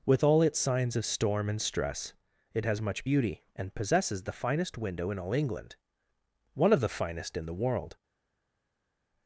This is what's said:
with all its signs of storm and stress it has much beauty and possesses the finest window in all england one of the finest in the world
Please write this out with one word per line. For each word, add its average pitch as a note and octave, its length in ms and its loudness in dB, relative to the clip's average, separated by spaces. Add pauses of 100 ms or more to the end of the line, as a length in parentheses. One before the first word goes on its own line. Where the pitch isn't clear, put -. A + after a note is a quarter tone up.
with C3 200 4
all D3+ 180 8
its D#3+ 160 4
signs B2+ 380 0
of A2+ 100 0
storm G#2 420 0
and G#2+ 140 -2
stress - 520 -4 (420)
it A2 100 0
has A2 160 0
much G#2 240 -4
beauty C3 400 0 (140)
and F#2+ 180 -8
possesses G#2+ 480 0
the G2+ 100 -6
finest D3 440 -4
window F#2 340 -4
in G2 80 -4
all F2+ 140 -4
england A#2+ 420 -4 (800)
one C#3 160 4
of B2+ 100 6
the G#2 80 2
finest E2+ 480 -4
in D#2+ 100 -4
the E2+ 120 -6
world A2+ 380 -2 (1300)